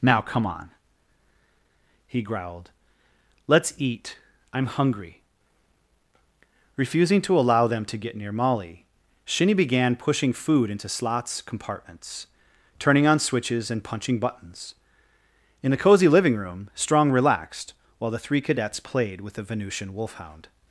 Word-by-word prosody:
"Now 125 -3 +5
come 115 0 -2
on!" 90 - -10 1.4
he 120 - -4
growled. 90 -5 -9 0.7
"Let's 155 +1 +4
eat. 125 -6 -5 0.3
I'm 130 +2 -2
hungry!" 115 -8 -3 1.5
Refusing 170 +9 +2
to 185 -1 +2
allow 120 -3 +5
them 115 -2 -3
to 110 - -8
get 115 +1 -9
near 100 -1 -10
Molly, 105 -8 -3 0.4
Shinny 185 +5 +3
began 125 -10 +2
pushing 135 0 0
food 130 -6 +1
into 105 0 -9
slots, 120 0 -3
compartments, - - -11 0.5
turning 140 0 +5
on 155 0 +6
switches 120 -4 -2
and 110 -3 -5
punching 115 +2 -4
buttons. 90 -8 -7 0.9
In 135 - -1
the 135 - +2
cozy 195 +1 +7
living 165 -6 +6
room, 100 0 -10
Strong 150 -2 +3
relaxed 125 - +1 0.3
while 115 0 -4
the 115 - -5
three 145 +4 -1
cadets 110 -8 -2
played 110 -7 -4
with 105 0 -14
the 110 - -8
Venusian 100 -2 -8
wolfhound. 85 -7 -11
120 Hz, 135 wpm, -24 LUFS, 105-140 Hz, 1.5 s, cozy